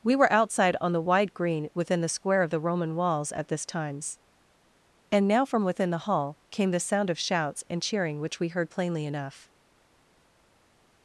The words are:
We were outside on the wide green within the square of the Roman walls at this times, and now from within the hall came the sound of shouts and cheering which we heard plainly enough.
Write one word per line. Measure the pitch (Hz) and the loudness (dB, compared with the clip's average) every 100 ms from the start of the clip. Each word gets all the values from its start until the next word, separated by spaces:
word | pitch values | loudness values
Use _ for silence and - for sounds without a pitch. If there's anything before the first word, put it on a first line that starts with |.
We | 220 | 2
were | 269 269 | 4 6
outside | 214 220 - 185 175 | 6 2 4 2 4
on | 175 | 0
the | 170 | 0
wide | 170 185 208 | 2 2 2
green | - 170 160 151 | -2 -2 0 -2
within | 175 165 175 | -4 0 0
the | 165 | 0
square | - 190 190 | -2 0 2
of | 170 | 2
the | 165 | 0
Roman | 165 175 160 | 0 -2 -2
walls | 160 180 156 147 | 0 0 0 -2
at | - 151 | -6 -4
this | 156 | -6
times, | - 170 151 143 - - _ _ _ _ _ _ _ _ _ | -4 -6 -6 -6 -10 -12 _ _ _ _ _ _ _ _ _
and | 208 202 | 2 4
now | 220 | 2
from | 269 233 | 2 0
within | 190 180 185 | 0 0 -2
the | 165 | -2
hall | 214 175 143 147 _ | 0 0 0 -8 _
came | - 190 | 0 0
the | 175 | 0
sound | - 202 202 | 0 0 0
of | 165 | -2
shouts | - 180 151 - - | -2 0 -2 -6 -8
and | 170 | -6
cheering | - 214 170 147 | -4 -2 -2 -4
which | 156 - | -6 -4
we | 170 | -4
heard | 175 165 | -2 -4
plainly | - 175 165 | -4 -4 -2
enough. | 147 147 135 - - _ _ _ _ _ _ _ _ _ _ _ _ _ _ _ | -4 -6 -8 -12 -20 _ _ _ _ _ _ _ _ _ _ _ _ _ _ _